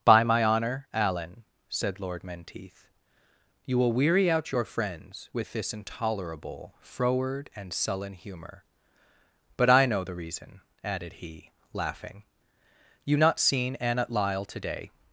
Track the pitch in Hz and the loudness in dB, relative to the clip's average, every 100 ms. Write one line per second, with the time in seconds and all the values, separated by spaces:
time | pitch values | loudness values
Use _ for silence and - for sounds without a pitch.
0 | - 110 117 117 110 110 117 135 - 110 | 10 8 8 4 4 2 0 -4 -6 0
1 | 104 90 85 90 - _ _ - 104 98 | 0 0 -6 -12 -20 _ _ -4 -4 -4
2 | 92 87 90 87 87 - 95 _ _ _ | -6 -6 -8 -10 -12 -14 -16 _ _ _
3 | _ _ _ _ _ _ - 123 123 117 | _ _ _ _ _ _ 0 2 4 4
4 | 147 185 185 160 - 127 113 - 104 82 | 2 4 2 0 0 -2 -2 -2 -4 -6
5 | 87 - - 120 113 113 - 107 101 - | -14 -18 -8 -6 -4 -4 -6 -8 -10 -2
6 | 110 104 87 80 76 73 90 _ - - | -2 0 -4 -6 -8 -10 -12 _ -18 -2
7 | 127 127 131 135 143 - 95 - - 98 | 0 2 -2 -6 -10 -12 -10 -6 -4 -4
8 | 98 92 101 87 82 98 _ _ _ _ | -4 -10 -12 -10 -12 -16 _ _ _ _
9 | _ _ _ _ _ - 123 131 131 104 | _ _ _ _ _ 2 6 6 6 0
10 | 92 87 82 - - 95 _ _ 101 95 | -2 -6 -8 -10 -12 -20 _ _ -6 -6
11 | 87 - 82 80 - _ _ 98 80 73 | -6 -10 -12 -12 -18 _ _ -4 -4 -4
12 | - 101 - _ _ _ _ _ _ _ | -12 -14 -20 _ _ _ _ _ _ _
13 | - 143 156 - - 131 127 135 120 123 | 0 4 4 4 0 0 -2 -2 -2 0
14 | 120 113 98 98 101 107 92 80 87 _ | 0 0 2 0 -4 -6 -6 -6 -8 _
15 | _ | _